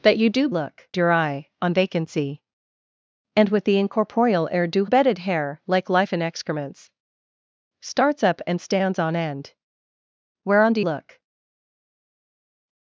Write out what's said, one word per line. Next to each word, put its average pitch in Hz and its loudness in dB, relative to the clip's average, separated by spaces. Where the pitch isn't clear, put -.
That 214 4
you 220 2
do 269 -2
look 160 -8
your 170 2
eye 151 -2
on 180 -2
vacancy, 160 -2
And 214 4
with 202 0
the 196 4
incorporeal 202 0
air 175 0
do 190 0
bedded 247 2
hair, 160 -4
like 185 -2
life 190 0
in 175 -2
excrements, 151 -8
Starts 285 0
up 180 0
and 175 -4
stands 190 -2
on 165 -2
end. 147 -8
Whereon 214 4
do 214 0
look? 165 -6